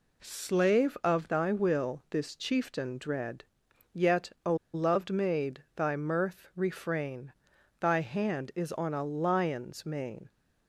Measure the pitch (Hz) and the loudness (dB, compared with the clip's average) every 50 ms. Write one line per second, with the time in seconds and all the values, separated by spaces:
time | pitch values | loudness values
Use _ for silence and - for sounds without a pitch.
0 | _ _ _ _ - - - - - - 190 180 185 190 202 226 269 285 - - | _ _ _ _ -18 -14 -12 -12 -4 0 4 4 6 6 6 6 4 2 0 0
1 | - 175 170 165 165 - 165 156 165 180 208 196 202 185 160 143 131 127 135 151 | 2 2 2 2 0 0 0 0 2 0 0 2 2 2 2 2 2 -2 -4 -8
2 | _ _ - 156 147 - - _ - - 262 262 - - - - 135 127 127 131 | _ _ -2 -2 -2 -2 -8 _ -4 0 0 0 0 -2 -6 -6 -4 -4 -6 -6
3 | - 147 143 135 120 117 120 127 - _ _ _ _ _ _ _ _ _ _ 175 | -4 -4 -2 -2 -2 -6 -8 -10 -16 _ _ _ _ _ _ _ _ _ _ 2
4 | 175 175 175 175 - - - _ _ 175 170 170 _ _ - 160 160 165 170 190 | 4 4 4 4 0 -8 -20 _ _ 0 0 0 _ _ -4 0 2 4 4 2
5 | 180 - 190 196 196 185 170 151 143 139 131 - - _ _ - 160 151 147 143 | 2 0 -2 0 2 2 2 0 0 -2 -6 -10 -20 _ _ -2 -2 0 0 -2
6 | 147 151 160 170 185 190 180 - - - _ 175 190 185 - - - 170 165 156 | -2 0 0 0 0 -2 -4 -12 -20 -16 _ -2 -2 -2 -2 -4 -4 -2 -2 -2
7 | 147 139 131 123 135 135 _ _ _ _ _ _ _ _ _ _ - 170 170 165 | -2 -4 -8 -10 -14 -16 _ _ _ _ _ _ _ _ _ _ 2 2 2 2
8 | 156 113 135 202 214 214 180 139 135 - _ 175 170 151 - - 165 160 151 139 | 0 -2 -2 -2 0 0 -2 -2 -4 -6 _ -4 -4 -4 -4 -4 -2 -2 -2 -2
9 | 143 147 147 147 160 175 180 185 180 165 139 120 123 - - - - 156 156 143 | -4 -4 -2 0 2 2 4 4 2 0 -2 -4 -6 -10 -12 -10 -8 -6 -6 -4
10 | 131 123 110 - - 135 _ _ _ _ _ _ _ | -6 -6 -8 -12 -16 -20 _ _ _ _ _ _ _